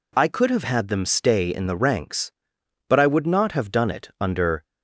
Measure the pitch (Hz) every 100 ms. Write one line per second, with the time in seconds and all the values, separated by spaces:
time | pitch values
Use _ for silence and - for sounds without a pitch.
0 | _ - 160 - 254 247 117 123 101 98
1 | 92 - 127 107 87 - 92 90 135 104
2 | 71 - - _ _ _ _ _ _ 131
3 | 143 151 151 185 214 156 104 117 117 -
4 | - _ 98 92 85 80 _ _